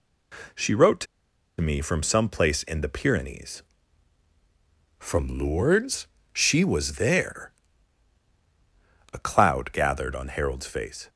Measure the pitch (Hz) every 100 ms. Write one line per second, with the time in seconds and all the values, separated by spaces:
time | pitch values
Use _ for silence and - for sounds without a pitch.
0 | _ _ _ - - - - 107 180 -
1 | - _ _ _ _ - 80 73 78 82
2 | - 110 110 - 82 76 - 80 73 -
3 | - 92 67 - - - _ _ _ _
4 | _ _ _ _ _ _ _ _ _ _
5 | - 87 65 65 71 76 135 202 262 -
6 | - _ _ - - 151 185 80 71 71
7 | 120 - - - - _ _ _ _ _
8 | _ _ _ _ _ _ _ _ _ _
9 | _ - - - 98 65 - - 71 65
10 | 64 64 65 - 71 65 - - 50 -
11 | -